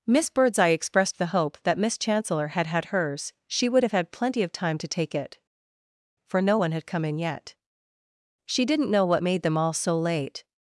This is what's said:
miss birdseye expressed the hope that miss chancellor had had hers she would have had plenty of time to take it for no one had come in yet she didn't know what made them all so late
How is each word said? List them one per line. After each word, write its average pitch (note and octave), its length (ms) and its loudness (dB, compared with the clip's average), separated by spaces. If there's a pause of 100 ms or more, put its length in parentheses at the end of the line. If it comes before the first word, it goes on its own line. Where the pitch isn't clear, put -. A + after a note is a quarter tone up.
miss C4+ 220 4
birdseye A3 400 4
expressed F#3+ 480 2
the F3 100 0
hope E3 360 0
that E3 140 2
miss G#3+ 200 -2
chancellor F#3+ 520 -2
had E3 180 -2
had E3 180 -2
hers D3+ 480 -4 (140)
she - 220 -2
would B3+ 140 4
have A#3 100 0
had F3+ 200 0
plenty B3 300 -2
of F3 100 -2
time D#3+ 260 -4
to E3 100 -8
take D#3+ 260 -4
it C#3+ 240 -6 (880)
for F#3 140 0
no G3+ 180 2
one E3 140 0
had D#3+ 140 -6
come E3 200 -4
in D3+ 120 -4
yet E3 380 -6 (920)
she B3+ 200 0
didn't D4 260 0
know G3 140 4
what F3 180 2
made F3+ 220 0
them D#3+ 140 0
all D#3+ 160 0
so E3 260 -2
late E3 460 -4 (180)